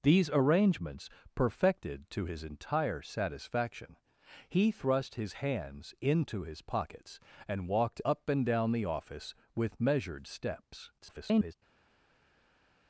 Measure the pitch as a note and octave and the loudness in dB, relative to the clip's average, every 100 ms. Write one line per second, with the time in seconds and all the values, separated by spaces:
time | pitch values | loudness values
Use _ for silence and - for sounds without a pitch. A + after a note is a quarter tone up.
0 | C#3 F3+ D3+ C#3+ C3+ F3 G#3 - E2 C#2 | 8 6 6 4 6 6 6 4 -4 -8
1 | - - - - B2 - F#3 F#3+ D#2+ C#2+ | -14 -20 -12 0 0 4 2 2 -6 -8
2 | - - F2 E2 D#2 D2+ - D#3 C#3+ D2+ | -6 -4 -4 -4 -8 -10 -4 -2 -2 -4
3 | - - F#2+ - - A#2+ A#2 - - - | -8 -4 -4 -4 -6 -4 -4 -6 -18 -20
4 | _ _ - - - F3 G#3+ - C3+ C3 | _ _ -20 -20 -2 2 2 2 0 0
5 | - - G#2+ - C#3 A#2+ C#2 C#2+ - - | 0 -6 -6 -4 -4 -4 -6 -12 -16 -4
6 | C3 D#3+ D3+ G#2 D#2+ D2+ - A2+ E2 - | 0 2 0 -4 -6 -10 -4 -4 -4 -12
7 | - - - - - G2 F2+ G#2 A2+ - | -18 -20 -20 -18 -6 -6 0 0 0 -2
8 | - D3 - C#3 A#2+ A#2 A2+ A#2 G2 D#2 | -2 -2 0 0 2 2 2 0 0 -4
9 | - D2 - - _ - A2+ - A#2+ D3 | -6 -12 -12 -16 _ -2 -2 0 2 2
10 | F#2 C#2+ - - A#2 - _ - - _ | -2 -10 -12 -8 -6 -6 _ -20 -20 _
11 | - - - A3 F2 - _ _ _ _ | -18 -16 0 2 2 -6 _ _ _ _
12 | _ _ _ _ _ _ _ _ | _ _ _ _ _ _ _ _